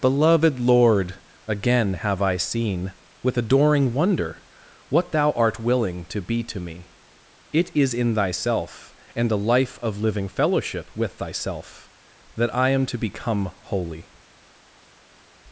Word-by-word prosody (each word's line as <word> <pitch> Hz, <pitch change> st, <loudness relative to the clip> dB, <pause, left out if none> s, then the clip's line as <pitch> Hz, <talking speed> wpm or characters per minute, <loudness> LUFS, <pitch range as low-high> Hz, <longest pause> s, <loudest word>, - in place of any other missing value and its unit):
Beloved 150 Hz, +2 st, +4 dB
Lord! 115 Hz, -7 st, +4 dB, 0.3 s
again 110 Hz, 0 st, +1 dB
have 100 Hz, +2 st, -2 dB
I 95 Hz, -2 st, +2 dB
seen, 95 Hz, -1 st, -2 dB, 0.3 s
with 130 Hz, 0 st, -1 dB
adoring 135 Hz, +2 st, +4 dB
wonder, 150 Hz, -, 0 dB, 0.5 s
what 175 Hz, +5 st, +1 dB
Thou 150 Hz, -1 st, +3 dB
art 115 Hz, -2 st, +1 dB
willing 115 Hz, -7 st, -1 dB
to 105 Hz, -, -5 dB
be 115 Hz, +6 st, -2 dB
to 105 Hz, -5 st, -7 dB
me. 85 Hz, 0 st, -12 dB, 0.6 s
It 170 Hz, +3 st, 0 dB
is 135 Hz, -4 st, +3 dB
in 120 Hz, -1 st, 0 dB
Thyself, 95 Hz, -4 st, -2 dB, 0.2 s
and 120 Hz, 0 st, 0 dB
a 105 Hz, -2 st, 0 dB
life 125 Hz, +3 st, +2 dB
of 110 Hz, -3 st, -3 dB
living 105 Hz, -2 st, -1 dB
fellowship -, -, -1 dB
with -, -, -3 dB
Thyself, -, -, -7 dB, 0.5 s
that 120 Hz, +1 st, 0 dB
I 130 Hz, +1 st, +3 dB
am 135 Hz, 0 st, +2 dB
to 125 Hz, -, -5 dB
become 105 Hz, -3 st, -3 dB
holy. 85 Hz, -4 st, -7 dB
115 Hz, 135 wpm, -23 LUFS, 100-130 Hz, 0.6 s, Beloved